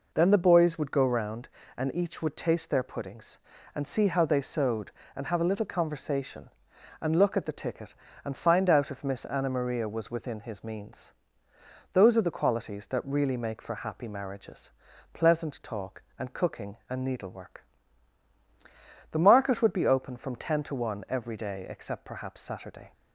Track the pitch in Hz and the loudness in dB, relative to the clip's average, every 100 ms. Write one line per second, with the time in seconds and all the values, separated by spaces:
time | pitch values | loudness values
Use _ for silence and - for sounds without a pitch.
0 | _ - 180 196 180 175 170 165 147 147 | _ 2 4 6 8 8 6 2 -2 2
1 | 131 120 107 113 123 - - - 131 - | 2 2 -2 -8 -12 -20 -18 -4 -4 -2
2 | 175 - 160 - 175 165 - 139 - - | -4 -2 -4 -2 0 0 2 -2 -2 -8
3 | 95 113 - - _ - - - 143 - | -8 -8 -8 -8 _ -20 -12 -6 0 2
4 | 208 170 160 143 - - 131 110 98 - | 2 2 2 2 2 0 0 0 -6 -16
5 | - - 135 170 170 196 214 - 160 151 | -14 -10 -4 0 0 0 -2 -2 -2 -4
6 | - 139 135 - - _ _ - - - | -2 -2 -4 -12 -16 _ _ -20 -20 -6
7 | 156 160 196 196 156 - 127 - 107 - | 0 4 4 2 -2 -4 -6 -8 -16 -16
8 | - - 139 135 170 180 185 151 139 135 | -20 -10 -8 0 4 4 6 4 4 -4
9 | 139 131 - 135 135 127 123 123 110 113 | -2 -2 -2 -2 -2 -2 -2 -2 -2 -4
10 | 107 120 - 107 113 104 113 110 104 - | -6 -6 -6 -8 -8 -10 -8 -10 -10 -10
11 | - _ _ _ _ _ - - _ 185 | -12 _ _ _ _ _ -20 -20 _ 6
12 | 220 226 170 - 143 117 - 101 - 131 | 6 6 0 0 0 0 -4 -8 -4 -4
13 | - 143 139 127 113 110 - 110 113 - | -2 -2 0 -2 -4 -6 -8 -8 -8 -8
14 | 113 101 98 98 - - - _ - - | -10 -8 -8 -10 -14 -14 -14 _ -20 -20
15 | - - 165 165 156 - - 107 95 - | -20 2 4 4 0 -8 -6 -8 -8 -12
16 | _ - 127 - 170 - 101 - _ 131 | _ -10 -10 -2 -2 -2 -12 -12 _ -6
17 | 131 127 95 98 90 - _ _ _ _ | -4 -6 -8 -12 -18 -20 _ _ _ _
18 | _ _ _ _ _ _ - - - - | _ _ _ _ _ _ -20 -20 -20 -20
19 | - 156 180 247 254 240 220 - 123 131 | -6 4 8 8 6 2 2 2 2 2
20 | - 123 135 123 - 151 147 131 117 101 | 0 -10 -8 -8 -2 -2 -2 -4 -4 -4
21 | - 127 120 110 107 98 92 - - 117 | -4 -4 -4 -6 -6 -8 -10 -8 -6 -6
22 | - 110 98 - - 104 104 101 104 _ | -8 -10 -10 -6 -6 -6 -10 -14 -20 _
23 | _ | _